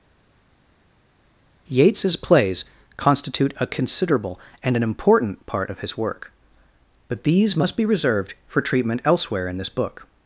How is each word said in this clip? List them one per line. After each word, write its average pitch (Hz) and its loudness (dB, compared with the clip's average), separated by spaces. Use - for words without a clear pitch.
Yeats's 175 4
plays 104 2
constitute 139 0
a 123 -2
considerable 123 -2
and 127 0
an 117 0
important 113 2
part 95 -4
of 95 -10
his - -8
work, - -8
but 117 -8
these 190 4
must 160 0
be 226 0
reserved 135 0
for - -2
treatment 123 -2
elsewhere 107 0
in 90 -6
this 95 -8
book. - -6